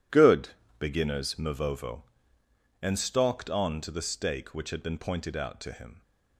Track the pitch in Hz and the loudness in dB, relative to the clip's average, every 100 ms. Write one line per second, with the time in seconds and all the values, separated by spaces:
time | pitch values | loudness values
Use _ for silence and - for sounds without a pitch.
0 | _ 147 147 78 - - _ _ 76 71 | _ 10 10 8 0 -20 _ _ -4 0
1 | 76 71 67 - 78 69 73 69 62 58 | 0 -2 -4 -4 -4 -2 -4 -4 -8 -12
2 | - _ _ _ _ _ _ _ 95 98 | -18 _ _ _ _ _ _ _ -4 -4
3 | - 131 127 120 - 95 92 78 78 82 | -2 2 2 0 -4 -2 -2 -2 -6 -8
4 | - - 92 67 - 78 76 80 82 80 | -8 -4 -4 -4 -8 -10 -8 -8 -6 -6
5 | - 87 82 78 65 - - - 58 - | -4 -6 -6 -6 -8 -10 -14 -14 -18 -20
6 | _ _ _ | _ _ _